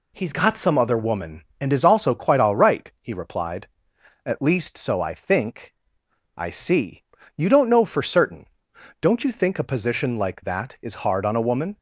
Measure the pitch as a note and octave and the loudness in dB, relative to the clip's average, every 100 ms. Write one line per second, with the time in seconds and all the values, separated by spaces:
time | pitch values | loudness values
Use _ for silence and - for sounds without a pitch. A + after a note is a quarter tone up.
0 | _ - F3 - F#3+ - F3+ D3 A#2 A#2 | _ -10 -8 0 0 2 0 2 2 0
1 | A2 G#2+ E2 D#2+ _ _ C#3 C3+ E3 G#3+ | 0 -4 -6 -14 _ _ -2 4 4 4
2 | - A#2 - C#3 G#2+ G2+ G#3 G#2+ - _ | 2 -2 2 4 4 4 2 2 -8 _
3 | - F#2 - F#2+ E2+ F2+ - _ _ _ | -10 -10 -8 -6 -6 -8 -12 _ _ _
4 | _ _ C3 A2+ C#3 F3+ - - - G2 | _ _ -6 -2 0 0 -2 -6 -4 -2
5 | D#2+ E2 - F#3+ G#2+ - - _ _ _ | -4 -8 0 0 0 -10 -20 _ _ _
6 | _ _ _ - F2 - - F3 F#2 - | _ _ _ -10 -8 -6 -2 0 -2 -12
7 | _ _ - - E3+ C#4 A#3+ A#3+ G#3+ D3 | _ _ -20 -4 2 4 4 2 2 -2
8 | - F3+ D#3+ D#2+ - _ _ _ - _ | 2 2 2 -4 -20 _ _ _ -20 _
9 | D#3+ A#3 C#4 - F#3 F#3+ C#3 C3 G#2 A#2 | 0 2 -2 0 -2 -2 -4 -2 -2 -2
10 | C3 A#2 G2 - - F#2 B2 - A#2 - | -2 -2 -4 -4 -6 -6 -6 -12 -12 -4
11 | A2 F#2+ G2+ A2+ A#2 B2 E3+ G#3 | -2 0 0 0 0 -2 -4 -8